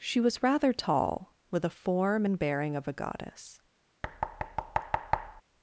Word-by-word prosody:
She 250 - +2
was 240 -1 +3
rather 270 +1 +5
tall, 190 -4 0 0.2
with 175 -1 0
a 175 - +2
form 195 +5 +1
and 195 -2 +2
bearing 145 -2 0
of 140 - -5
a 145 - -2
goddess. - - -9
190 Hz, 130 wpm, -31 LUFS, 150-235 Hz, 0.2 s, rather